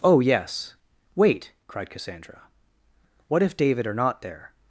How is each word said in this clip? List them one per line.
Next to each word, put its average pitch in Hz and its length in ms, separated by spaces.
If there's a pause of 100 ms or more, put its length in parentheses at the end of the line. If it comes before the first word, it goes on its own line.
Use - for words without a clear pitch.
"Oh, 180 160
yes. 123 560 (400)
Wait," 180 360 (160)
cried 98 220
Cassandra. - 540 (840)
What 170 160
if 190 120
David 127 320
are 104 60
not 120 280
there 80 300 (200)